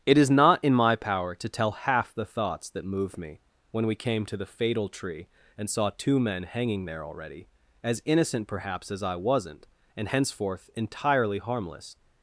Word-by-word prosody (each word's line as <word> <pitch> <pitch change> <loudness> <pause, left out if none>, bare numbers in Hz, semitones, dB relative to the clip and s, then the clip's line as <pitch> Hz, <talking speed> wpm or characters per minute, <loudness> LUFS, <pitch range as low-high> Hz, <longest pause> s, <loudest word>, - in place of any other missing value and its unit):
It 140 - +7
is 145 -2 +8
not 150 +6 +9
in 140 -3 +5
my 115 -2 +6
power 95 -5 -3
to - - -7
tell 110 -1 0
half 100 - 0
the - - -4
thoughts - - -4
that - - -8
moved 95 0 -4
me, 80 -4 -12 0.3
when 115 0 -1
we 110 -1 0
came 110 -1 -2
to 105 - -7
the 100 -1 -7
fatal 115 -2 -1
tree, - - -10 0.3
and 105 0 -6
saw 105 -1 +1
two 135 +7 +1
men 100 -7 -1
hanging 105 0 -3
there 80 -2 -8
already, - - -13 0.4
as 115 -1 -1
innocent 155 -8 +2
perhaps 95 -2 -6
as 100 0 -6
I 90 -2 -2
wasn't, 90 - -1 0.3
and 110 -2 -5
henceforth 105 -5 -2
entirely 115 -2 +1
harmless. 105 -5 -7
105 Hz, 185 wpm, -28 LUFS, 95-120 Hz, 0.4 s, not